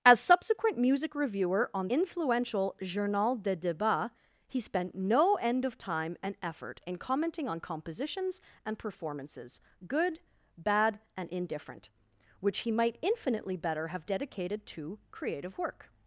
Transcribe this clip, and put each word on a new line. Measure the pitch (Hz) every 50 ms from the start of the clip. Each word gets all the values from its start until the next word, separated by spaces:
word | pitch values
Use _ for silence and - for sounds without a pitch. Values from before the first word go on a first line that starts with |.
| _
As | 247 247 226
subsequent | - - 349 349 - - 440 - - 453 - -
music | 247 254 277 269 294 320 -
reviewer | 285 294 247 196 196 190 175 185 202 240 - -
on | 190 185 185
influential | 240 302 381 359 - 349 320 269 233 240 247 - - 202 190 196 - _
Journal | 190 185 170 202 202 202 202 202 208 233 262
des | 226 185 202 190
Débats | 165 170 175 165 156 214 220 190 156 180 240 _ _ _ _ _ _ _
he | _ - 254
spent | 220 - - 185 180 180 -
no | 190 190 196 220 269 330 392 415
end | - - 233 247 254 247
of | 262 240
time | _ - 202 170 160 160 165 175 - -
and | 196 196 _
effort | - 170 160 - - 107 123 - -
in | 180 180 170
commenting | - - 262 285 320 339 - - 294 226
on | 165 165
compositions | - - 170 156 - 170 156 175 269 302 - 381 381 370 359 - _ - - - _
and | 220 220 -
performances, | - 214 - - 175 156 147 143 135 - - 131 123 123 - - _ _ _ _ 185
good, | 170 269 302 349 359 320 - _ _ _ _ _ _ _
bad | - 165 208 202 208 214 220 208 208 _ _ _
and | - 180 -
indifferent, | 175 180 180 165 151 151 - - 123 - - - _ _ _ _ _ _ _ _ _ _
which | 185 202 190 -
he | - 233
might | 214 226 233 233 233 -
infinitely | - 359 480 - - 294 226 208 - - 185
better | 175 156 165 160 151 160 165
have | 185 180 -
dedicated | - 196 196 285 - - - 180 175 202 214 -
to | - - 165 147 156 208 - _ _
creative | - - 311 233 170 143 143 185 190 -
work. | 359 - - _ - - _ _ _